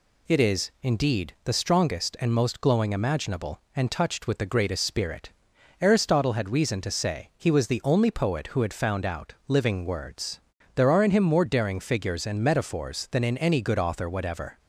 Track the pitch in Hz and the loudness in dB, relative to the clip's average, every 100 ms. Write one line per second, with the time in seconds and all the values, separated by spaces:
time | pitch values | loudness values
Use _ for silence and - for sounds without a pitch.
0 | _ _ - 160 113 95 - _ 131 113 | _ _ 0 4 4 2 -4 _ -2 0
1 | 147 113 82 _ - - - 175 165 85 | 2 0 -4 _ -4 -4 2 4 4 0
2 | - - 120 117 120 - 143 117 107 98 | -6 -4 0 2 0 0 2 2 2 0
3 | 117 151 - 87 76 73 _ - 127 - | -2 -2 -4 -6 -8 -10 _ -4 -2 0
4 | 170 - - 107 98 120 98 92 - - | -2 -2 -4 -4 -2 0 0 -2 -2 -2
5 | 87 78 - _ _ _ _ _ 185 220 | -4 -6 -14 _ _ _ _ _ 4 4
6 | - 151 131 113 98 135 156 98 98 - | 4 2 2 -2 -2 0 0 -2 -4 -4
7 | 98 76 - _ 170 147 123 120 135 180 | -4 -6 -12 _ 2 4 2 -2 2 4
8 | 226 - 104 80 - 139 107 - 113 101 | 2 0 -2 -2 -4 -2 -2 -2 -2 -2
9 | 92 80 - - - 139 127 95 87 85 | -4 -6 -12 -20 -2 0 2 -2 -4 -6
10 | 65 - - - _ _ _ - 131 175 | -8 -10 -10 -10 _ _ _ 2 4 4
11 | 214 202 185 156 151 127 104 95 - 117 | 4 4 4 2 2 0 0 -4 -4 -2
12 | 98 85 110 104 123 151 - 85 69 - | -2 -4 -4 -2 0 0 -2 -8 -8 -10
13 | - 131 120 123 165 151 104 98 87 82 | -4 -2 -2 0 0 0 0 0 0 -2
14 | 87 92 87 82 69 - | -6 -4 -6 -6 -10 -12